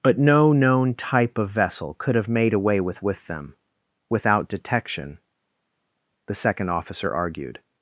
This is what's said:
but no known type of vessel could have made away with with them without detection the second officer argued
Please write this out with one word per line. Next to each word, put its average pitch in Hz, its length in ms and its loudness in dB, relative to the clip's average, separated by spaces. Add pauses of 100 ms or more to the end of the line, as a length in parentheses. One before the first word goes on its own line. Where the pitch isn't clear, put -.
but 127 140 4
no 147 340 6
known 131 440 4
type 120 420 0
of 101 140 -2
vessel 92 460 -2
could 131 160 -2
have 110 140 0
made 113 260 2
away 101 260 2
with 90 220 -6
with 98 240 -4
them 73 300 -12 (520)
without 104 400 0
detection 82 720 -6 (1080)
the 101 100 -6
second 98 320 -2
officer 87 440 -4
argued 76 460 -6 (240)